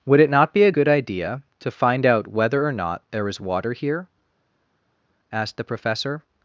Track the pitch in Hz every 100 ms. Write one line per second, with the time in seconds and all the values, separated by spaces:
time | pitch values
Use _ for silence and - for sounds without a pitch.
0 | - 143 151 143 156 202 202 147 143 147
1 | 120 92 85 131 _ _ 127 - 123 127
2 | 127 113 104 107 113 139 147 117 85 87
3 | _ 110 101 98 95 90 113 123 143 160
4 | 185 _ _ _ _ _ _ _ _ _
5 | _ _ _ 110 107 - - 113 113 110
6 | 139 151 _ _